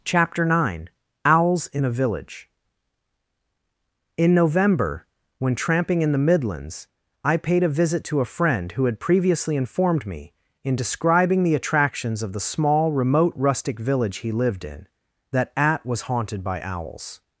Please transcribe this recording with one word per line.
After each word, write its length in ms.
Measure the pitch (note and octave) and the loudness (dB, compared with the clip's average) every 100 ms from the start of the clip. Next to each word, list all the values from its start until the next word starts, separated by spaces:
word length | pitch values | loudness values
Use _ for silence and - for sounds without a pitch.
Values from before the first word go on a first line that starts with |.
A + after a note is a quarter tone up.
CHAPTER 420 | - F3 E3+ - | 2 2 2 0
nine 440 | E3 E3 C3+ E2 E2 _ _ _ | 2 2 0 -4 -12 _ _ _
OWLS 420 | C#3+ E3 F3 F3+ - | 4 6 4 0 -2
IN 180 | C#3+ | -2
A 60 | C3+ | -2
VILLAGE 580 | A#2+ B2+ E2+ - - - _ _ _ _ _ _ _ _ _ _ _ _ _ _ _ _ - | 0 0 -2 -8 -20 -20 _ _ _ _ _ _ _ _ _ _ _ _ _ _ _ _ 0
In 160 | E3 | 4
November, 720 | F3 E3 E3 G3+ D#3+ F2 D2 _ _ _ _ | 6 4 4 2 2 0 -4 _ _ _ _
when 160 | C3 | -2
tramping 480 | A#2+ - E3 F3 F3 | -2 0 0 0 0
in 100 | D#3 | 2
the 60 | C#3 | 2
Midlands, 720 | D3 F3 A#2 D2+ D2 - - _ _ _ | 2 2 0 -6 -10 -14 -20 _ _ _
I 140 | C#3 D#3+ | -2 0
paid 240 | D#3+ F3 | 0 2
a 80 | F3 | 2
visit 340 | C#3+ E3+ D3+ | 0 0 -2
to 140 | - D3 | -2 -2
a 120 | B2 | -2
friend 400 | - E3+ A2+ F2 | 0 0 0 -4
who 140 | C3 | -2
had 140 | B2+ A2 | -2 -2
previously 560 | - F#3 F3+ E3 - | 0 2 2 0 -2
informed 520 | D3 B2+ - F#3 D#3+ G#2+ | -2 -2 0 0 0 -2
me, 260 | D#2+ D2 _ _ _ | -10 -12 _ _ _
in 120 | C3+ | -4
describing 680 | C3 A#2+ - E3+ E3+ F3+ F#3+ | -2 -4 -2 2 4 4 2
the 120 | F3 | 2
attractions 680 | D3 - D3+ C#3+ - A#2 G#2+ | 0 0 0 0 -2 -4 -4
of 100 | G#2+ | -4
the 60 | G2 | -6
small, 520 | - - D3+ D3+ D#3+ | -6 -2 0 2 2
remote, 420 | C#3+ B2+ D3 E3+ | 0 2 2 2
rustic 440 | - C#3 C3+ - A2 | 2 0 0 -4 -6
village 380 | A2+ C3+ A2 - | -2 0 -2 -4
he 140 | A2+ | -4
lived 340 | A2 B2 F#2+ | 0 0 -2
in, 220 | D2+ D2+ G2 _ _ _ _ | -10 -12 -18 _ _ _ _
that 220 | B2+ B2 | -2 -2
at 300 | - D3 D#3 | 0 0 0
was 160 | B2 A#2+ | -4 -6
haunted 420 | - B2 G#2+ G2+ | -2 -4 -4 -6
by 180 | F#2+ F#2 | -6 -6
owls. 600 | F#2+ F2+ D#2 A#1 - - _ _ | -6 -8 -8 -12 -16 -18 _ _